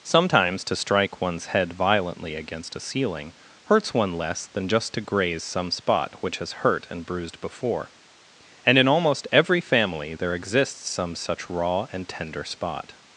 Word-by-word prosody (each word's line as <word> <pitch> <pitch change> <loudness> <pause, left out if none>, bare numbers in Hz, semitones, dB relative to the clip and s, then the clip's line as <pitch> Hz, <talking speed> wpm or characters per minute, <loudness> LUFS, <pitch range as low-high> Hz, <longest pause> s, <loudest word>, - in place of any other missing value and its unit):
Sometimes 165 - +4
to - - -2
strike 100 -1 +1
one's 90 -2 -3
head 85 -2 0
violently 90 -3 0
against 80 +1 -9
a - - -8
ceiling 85 - -4 0.3
hurts 215 0 +4
one 105 -8 +1
less 85 +2 -4
than 95 -2 -5
just 110 +3 +1
to 115 - -3
graze 90 -6 -1
some 90 -1 -4
spot - - 0
which - - -3
has - - -8
hurt - - +2
and 85 -1 -9
bruised 85 -1 -7
before: - - -4 0.7
and 125 +2 +8
in 130 0 +8
almost 145 -1 +3
every 175 +3 +6
family 85 - +1
there 85 +2 -3
exists 110 +10 0
some 85 -3 -3
such - - -5
raw 90 +1 -1
and 95 -1 -8
tender 80 -3 -8
spot. - - -7
90 Hz, 170 wpm, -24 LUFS, 85-115 Hz, 0.7 s, and